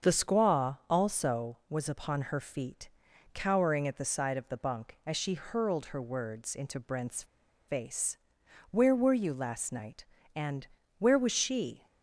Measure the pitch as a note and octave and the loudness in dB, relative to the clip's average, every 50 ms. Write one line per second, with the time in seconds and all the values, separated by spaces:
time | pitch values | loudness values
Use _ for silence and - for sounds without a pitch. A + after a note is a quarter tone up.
0 | - F3+ E3 - - - F#3+ G#3 A3+ G#3 E3+ C#3 B2+ C3 C#3 - _ - E3 F3 | 4 4 2 2 0 2 4 4 6 6 6 4 2 -2 -4 -8 _ 2 4 4
1 | G3 G#3 - - - C#3 A#2+ A#2 A#2 A#2 A#2+ _ _ _ D3+ D#3 C#3+ - C#3 - | 4 2 0 0 0 0 0 0 -4 -6 -10 _ _ _ -4 -4 -2 -4 -6 -6
2 | - - D3 C#3+ C3 - - C#3+ - - - - C3 B2+ - _ - - _ _ | -4 -4 -2 -2 -2 -2 -4 -6 -6 -6 -6 -6 -6 -6 -8 _ -20 -20 _ _
3 | _ _ _ - _ - _ - - G3 G3 F#3+ F3+ D#3+ D3+ D3 C#3+ C#3+ C3 - | _ _ _ -20 _ -16 _ -4 0 2 2 4 4 4 2 2 0 -2 -4 -4
4 | C3+ - - - C#3 C3+ C3+ C3 A#2+ - B2+ A#2 - C#3 B2 A2+ A2+ - - _ | -4 -4 -2 -2 0 0 -2 -2 -4 -6 -8 -4 -4 -4 -4 -4 -8 -14 -20 _
5 | _ D#3 D#3 - - G3 F#3 D3+ - - - A#3 A3+ G#3 F3+ D3+ - - - C#3 | _ -6 -4 -4 -2 -2 -4 -4 -6 -6 -4 -2 0 0 0 -2 -4 -6 -8 -8
6 | B2 A#2 B2+ C3 A#2 A2 A2 A2+ - - - - C#3+ - - C3+ A#2 - C3+ B2+ | -6 -4 -4 -4 -4 -6 -8 -8 -10 -10 -8 -6 -8 -6 -8 -10 -6 -4 -4 -4
7 | B2 B2 - - - _ _ _ _ _ _ _ _ _ D3 B2+ A2+ B2+ - - | -4 -6 -6 -10 -12 _ _ _ _ _ _ _ _ _ -4 -4 -4 -6 -6 -4
8 | - - - _ _ _ _ _ _ _ - - - - - G#3+ B3 C4 C4 A#3+ | -4 -4 -4 _ _ _ _ _ _ _ -20 -20 -16 -2 4 6 6 6 6 6
9 | B3 C4+ C4 A#3+ G#3 E3 C#3 B2+ C3 A#2 A2+ - - - B2 A#2 G#2+ A2 - - | 4 4 4 4 2 -2 -2 -2 -4 -4 -4 -4 -6 -6 -6 -8 -8 -10 -14 -16
10 | - _ _ _ _ _ _ D#3 D3+ D3 C#3 C#3 B2+ - - _ _ _ _ _ | -20 _ _ _ _ _ _ -6 -4 -4 -4 -6 -8 -12 -20 _ _ _ _ _
11 | G3 A#3+ C4+ C#4 B3 A#3 - - - - C4 B3 F3+ A#2+ - - _ _ _ _ | 6 6 6 6 6 2 2 0 0 0 0 -2 -2 -4 -6 -12 _ _ _ _